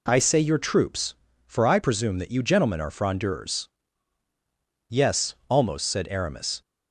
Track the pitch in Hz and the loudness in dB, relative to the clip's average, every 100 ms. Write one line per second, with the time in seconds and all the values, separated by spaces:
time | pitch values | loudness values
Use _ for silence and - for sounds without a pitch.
0 | - 127 - 160 151 151 - 190 107 - | 4 2 4 2 2 0 2 2 0 -4
1 | - - _ _ _ - 117 202 170 104 | -8 -10 _ _ _ 0 2 2 2 -2
2 | 113 92 87 127 120 196 135 82 76 - | -2 -2 -4 -4 2 2 2 0 -6 -2
3 | 98 98 98 87 - - - _ _ _ | -2 0 -2 -4 -6 -8 -8 _ _ _
4 | _ _ _ _ _ _ _ _ _ 117 | _ _ _ _ _ _ _ _ _ 0
5 | 135 - - - _ 131 110 71 - 104 | 2 0 -4 -8 _ 2 2 -2 -4 -4
6 | 85 95 85 65 - - _ _ _ | -4 -4 -4 -6 -10 -10 _ _ _